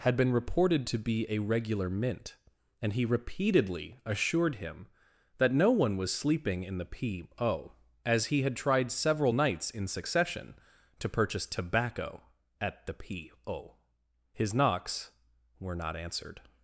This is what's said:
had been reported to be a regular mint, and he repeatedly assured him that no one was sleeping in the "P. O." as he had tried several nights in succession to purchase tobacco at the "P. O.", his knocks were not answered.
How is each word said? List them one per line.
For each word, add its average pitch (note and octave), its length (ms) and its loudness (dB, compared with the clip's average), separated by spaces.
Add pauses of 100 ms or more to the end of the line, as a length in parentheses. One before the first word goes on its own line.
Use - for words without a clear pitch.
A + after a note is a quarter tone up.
had B2+ 160 2
been B2+ 140 4
reported C#3+ 560 2
to A#2+ 120 -2
be A2 320 0
a G#2+ 100 0
regular G#2+ 500 0
mint, G2+ 480 -4 (420)
and G#2 140 -2
he B2 100 0
repeatedly A#2 1040 0
assured D3+ 500 0
him E2 320 -10 (480)
that B2+ 160 4
no E3 180 6
one C3 280 4
was F#2 160 0
sleeping C#3+ 500 0
in F#2 140 -6
the F2 80 -4
"P. F#2+ 520 -6
O." G2 360 -2 (320)
as A#2 220 2
he D3 140 2
had C3 140 0
tried C3 340 2
several D3+ 440 2
nights A#2+ 400 0
in G2+ 160 -4
succession - 680 -2 (440)
to A2 100 -2
purchase - 380 0
tobacco A2 760 -4 (380)
at - 260 -4
the E2+ 60 -6
"P. E2+ 380 -10 (160)
O.", D#2+ 300 -8 (560)
his G#2+ 200 -2
knocks A#2 600 0 (480)
were F#2 160 -6
not D#2+ 180 -6
answered. E2 460 -10 (220)